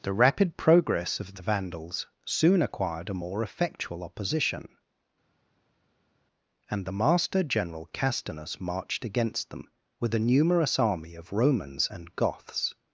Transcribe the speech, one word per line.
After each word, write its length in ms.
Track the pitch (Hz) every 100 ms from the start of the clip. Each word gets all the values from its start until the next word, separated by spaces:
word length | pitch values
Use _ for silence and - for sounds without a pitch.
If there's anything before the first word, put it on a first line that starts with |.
The 100 | -
rapid 440 | 98 127 - 185 -
progress 600 | - 170 143 90 87 -
of 160 | 92
the 80 | 98
Vandals 640 | 90 104 92 85 82 - - _
soon 380 | - - 165 190
acquired 480 | 139 - 92 82 92
a 100 | 95
more 240 | 85 101
effectual 580 | 110 - 175 - - 85
opposition; 760 | 87 - 98 156 - 78 - _ _ _ _ _ _ _ _ _ _ _ _ _ _ _ _ _ _ _ _
and 160 | 101 92
the 60 |
master 560 | 98 117 175 - 190
general 420 | 156 113 85 80 80
Castinus 680 | - 135 - - 78 76 -
marched 460 | 90 90 - -
against 440 | 107 110 117 - -
them 200 | 71 76 _ _ _
with 120 | 117
a 60 | 110
numerous 580 | 117 131 165 175 151 -
army 380 | 113 90 80
of 160 | 82 82
Romans 580 | 101 135 120 69 69 -
and 260 | 92 82 -
Goths. 580 | 107 - - - - - _